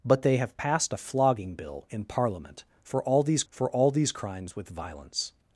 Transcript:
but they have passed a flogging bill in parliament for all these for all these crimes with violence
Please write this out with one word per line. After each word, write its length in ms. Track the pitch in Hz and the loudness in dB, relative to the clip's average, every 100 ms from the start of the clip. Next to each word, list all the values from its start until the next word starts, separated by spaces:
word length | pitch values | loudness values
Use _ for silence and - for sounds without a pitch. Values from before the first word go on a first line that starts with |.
but 180 | 117 131 | 4 4
they 160 | 139 131 | 6 2
have 200 | 123 - | 0 -4
passed 380 | 143 156 - | 0 0 0
a 40 | - | -6
flogging 580 | - 131 131 113 92 85 | -4 2 4 2 -4 -10
bill 300 | 78 71 _ | -10 -12 _
in 160 | 110 101 | -8 -4
parliament 580 | - 123 90 71 - - _ | 0 0 -2 -12 -20 -20 _
for 200 | - 131 | -6 -4
all 200 | 131 135 | 2 2
these 200 | 147 156 - | 4 0 -2
for 200 | - 127 | -4 -2
all 200 | 123 135 | 4 4
these 200 | 143 143 | 4 0
crimes 440 | - 101 95 90 | -2 -8 -8 -10
with 140 | - 92 | -10 -10
violence 640 | 82 80 73 69 - - _ _ | -10 -10 -12 -8 -8 -8 _ _